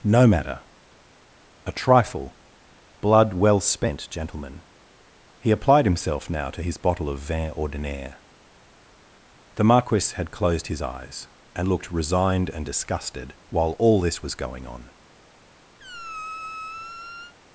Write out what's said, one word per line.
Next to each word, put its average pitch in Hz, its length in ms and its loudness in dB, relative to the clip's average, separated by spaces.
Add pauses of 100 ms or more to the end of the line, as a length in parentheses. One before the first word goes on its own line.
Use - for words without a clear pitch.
No 117 220 6
matter. 76 360 4 (1040)
A - 40 -6
trifle. 107 640 2 (640)
Blood 107 340 6
well 101 240 4
spent, - 500 -4
gentlemen." 78 540 -10 (760)
He 113 120 0
applied 135 340 4
himself 87 420 0
now 76 240 -4
to - 120 -10
his 82 160 -4
bottle 85 320 -2
of 69 100 -6
vin 80 300 -4
ordinaire. 73 720 -8 (1300)
The 110 80 2
Marquis 117 520 4
had 87 160 -6
closed 85 360 0
his 71 120 -6
eyes, 65 480 -10 (260)
and 90 140 -2
looked 87 240 -2
resigned 90 560 0
and 78 160 -8
disgusted, 69 720 -8 (160)
while 82 300 0
all 110 200 6
this 87 220 -2
was 71 140 -8
going 64 320 -10
on. 62 240 -16 (2500)